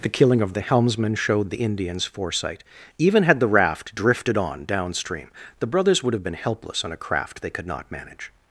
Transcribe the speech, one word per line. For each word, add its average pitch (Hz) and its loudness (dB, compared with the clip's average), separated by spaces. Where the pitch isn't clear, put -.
The 113 -2
killing 123 4
of 95 -2
the 101 -4
helmsman 117 2
showed 104 0
the 110 -6
Indians' 95 -2
foresight; 85 -8
even 196 4
had 160 6
the 120 4
raft 95 4
drifted 117 0
on 76 -2
downstream 90 -6
the - -4
brothers 185 2
would 120 0
have 98 -6
been 87 -4
helpless 98 -6
on 90 -8
a 82 -10
craft - -4
they 82 -6
could 82 -8
not 71 -8
manage. - -14